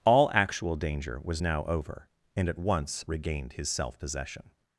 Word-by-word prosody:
All 135 +6 +9
actual 100 -5 +3
danger 75 -5 -4
was 85 0 -3
now 80 -4 0
over, 80 -2 -4 0.3
and 95 -2 +2
at 85 - -2
once 85 -5 0
Regained 75 -5 -4
his 75 - -4
self 75 - -1
possession. - - -7
80 Hz, 165 wpm, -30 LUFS, 75-90 Hz, 0.3 s, All